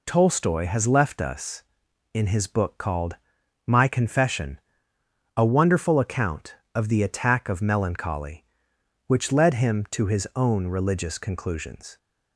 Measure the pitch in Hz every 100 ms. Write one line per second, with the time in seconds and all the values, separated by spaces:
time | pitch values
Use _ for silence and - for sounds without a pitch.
0 | - 170 185 - 98 80 87 113 110 139
1 | 143 - 71 64 - - _ _ _ _
2 | _ 113 101 107 98 113 98 _ - 87
3 | 85 - _ _ _ _ - 120 131 -
4 | 117 - 127 - 71 73 _ _ _ _
5 | _ _ _ - 113 131 170 175 - 151
6 | 123 - 101 76 - - _ 120 107 110
7 | 98 - 123 123 - 90 104 104 92 85
8 | 85 73 73 76 _ _ _ _ _ _
9 | - 127 - 139 170 120 123 107 104 -
10 | 101 104 - 127 127 104 90 92 95 92
11 | 82 - - 87 92 80 67 - - -
12 | _ _ _